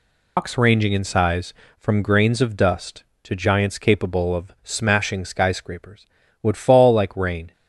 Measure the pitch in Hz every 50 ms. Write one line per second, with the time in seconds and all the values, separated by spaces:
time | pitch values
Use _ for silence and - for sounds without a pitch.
0 | _ _ _ _ _ _ _ 175 - - - 123 120 117 113 110 107 101 101 98
1 | 95 - - 92 90 87 85 90 87 - _ _ - _ _ _ _ - 107 104
2 | 95 101 101 104 107 113 120 113 131 117 104 95 104 92 90 87 - - _ -
3 | _ _ _ _ _ - 110 92 90 107 98 101 101 98 - - - 113 104 -
4 | - 90 90 90 87 90 90 87 92 - - _ _ - - - 113 107 104 104
5 | 101 - 104 95 90 - - - - 107 - - _ - - - - 95 - _
6 | _ _ _ _ _ _ _ _ - 110 101 - - - 131 127 127 123 113 107
7 | 98 95 - 95 92 90 87 82 85 85 _ _ _